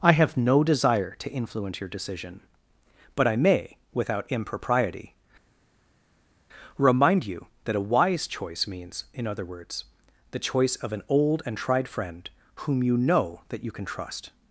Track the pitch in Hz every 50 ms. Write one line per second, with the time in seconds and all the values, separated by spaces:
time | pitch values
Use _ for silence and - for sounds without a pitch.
0 | 185 170 160 151 160 - - 127 117 123 131 147 151 156 156 127 - 127 117 107
1 | 92 92 - _ - - - 135 117 - - 110 101 98 90 - 98 92 101 98
2 | - - 95 85 - 90 90 101 _ _ _ _ _ _ _ _ _ _ _ _
3 | - _ _ - 131 120 110 117 147 196 180 104 87 - - _ _ _ _ 127
4 | 110 - 110 101 - - 135 117 104 - - 104 - - 120 127 117 90 80 -
5 | - - _ _ _ _ _ _ _ _ _ _ _ _ _ _ _ _ _ _
6 | _ _ _ _ _ _ _ _ _ _ - - - - _ - 139 135 123 127
7 | 139 160 196 190 113 104 90 - - _ _ _ _ - 107 104 101 104 117 123
8 | 165 190 185 156 - - - - 98 85 85 - - 104 95 90 87 90 - -
9 | - _ _ 131 120 110 104 - 95 87 90 87 85 _ - - - _ _ _
10 | _ _ _ _ _ _ - 127 - - - 131 131 127 - - - 113 107 101
11 | - - 143 143 147 151 156 156 - 127 110 107 - - 127 131 127 - - -
12 | 98 90 85 87 - - _ _ _ _ _ - - - 143 127 123 123 123 120
13 | 123 143 180 156 101 85 87 - _ _ - 110 123 117 - - 101 - - -
14 | 87 - - - - - _ _ _ _